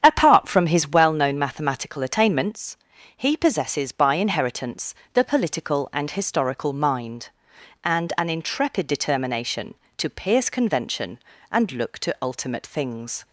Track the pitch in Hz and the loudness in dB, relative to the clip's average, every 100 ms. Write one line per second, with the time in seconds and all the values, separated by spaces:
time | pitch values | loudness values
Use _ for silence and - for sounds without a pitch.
0 | 294 - 311 240 - 190 170 170 147 165 | 6 6 8 8 6 2 4 2 4 4
1 | 160 156 143 143 139 - 147 131 - 147 | 4 4 0 2 -2 -2 -4 -4 -8 -6
2 | 131 - 220 143 185 - - - _ _ | -4 2 2 4 0 -4 -14 -16 _ _
3 | - _ 269 302 330 202 135 - 135 - | -20 _ -2 2 2 2 -2 -4 -4 2
4 | 143 151 208 180 127 - 123 - - - | 2 4 2 0 -2 -2 -8 -8 -12 -14
5 | _ - 247 285 175 - - 147 139 143 | _ 0 2 2 0 -4 -2 -2 -2 -4
6 | 147 - 202 160 127 123 147 139 147 127 | -4 -4 -2 0 0 -2 -4 0 0 0
7 | 117 117 - _ _ - - _ 170 170 | -6 -12 -16 _ _ -20 -20 _ -4 -2
8 | 170 - 170 165 - - 277 - 143 143 | -2 -4 -2 -4 -6 -4 -2 -2 -2 -4
9 | - 135 131 117 120 - - - _ - | 0 -2 -2 -4 -4 -8 -8 -16 _ -8
10 | 151 - 185 240 247 - 233 135 - - | -8 -6 0 0 0 -2 0 0 -2 -6
11 | 95 113 _ - - 233 208 127 117 - | -8 -10 _ -20 -4 0 0 -2 -6 -4
12 | - - 127 127 135 120 - 156 135 113 | -6 -4 -6 -6 -6 -8 -6 -6 -6 -8
13 | 117 - - | -10 -12 -12